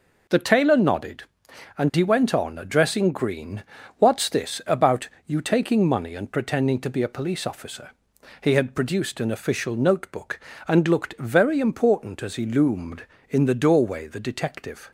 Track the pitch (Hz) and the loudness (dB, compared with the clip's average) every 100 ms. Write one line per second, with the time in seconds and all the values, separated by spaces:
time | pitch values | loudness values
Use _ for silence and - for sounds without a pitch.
0 | _ _ _ 175 - 233 294 294 165 87 | _ _ _ 0 4 4 6 4 4 0
1 | 87 85 - _ _ - - - 147 165 | -4 -16 -20 _ _ -20 -18 -2 0 2
2 | 185 233 247 131 82 80 92 147 160 214 | 2 2 2 0 -2 -8 -2 0 2 2
3 | 196 135 113 82 78 104 - - - _ | 0 0 -4 -4 -10 -12 -12 -20 -20 _
4 | 226 254 - 147 - - - 143 143 127 | 4 4 -2 -4 -4 -10 -4 2 2 2
5 | - _ - 151 - 233 - 226 175 117 | -6 _ -6 -6 0 -2 2 2 2 0
6 | 82 87 104 143 - 143 135 131 135 131 | -2 -10 -6 -6 -4 -2 0 -2 -2 -4
7 | 120 - 151 180 110 - - - - _ | -4 -4 -6 -6 -8 -10 -16 -16 -18 _
8 | _ _ - - 147 139 131 - 127 190 | _ _ -20 -4 2 2 2 -2 -2 -2
9 | - - 113 110 - 123 127 117 147 190 | -2 -4 -4 -2 -4 -4 -4 0 2 2
10 | - - - - - - - 165 160 165 | -4 -14 -12 -12 -12 -14 2 2 4 0
11 | - - 123 151 240 302 247 - 240 208 | -2 -10 2 4 4 2 -2 2 2 2
12 | 107 95 110 - 110 123 147 98 85 87 | -2 -10 -8 -6 -2 2 2 0 -8 -14
13 | - _ _ 139 135 123 147 160 110 85 | -18 _ _ 0 2 2 4 4 2 -4
14 | 78 110 117 123 156 - - 76 - | -10 -10 -8 -6 -8 -8 -14 -16 -18